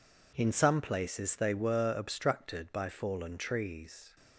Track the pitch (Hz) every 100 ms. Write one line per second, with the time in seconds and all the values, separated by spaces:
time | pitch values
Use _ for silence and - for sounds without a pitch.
0 | - - - - 113 - 151 151 - 95
1 | 90 - 98 - 107 101 113 117 113 110
2 | 101 - 139 127 - 85 80 101 95 -
3 | 104 95 82 85 - 120 101 80 80 -
4 | - - -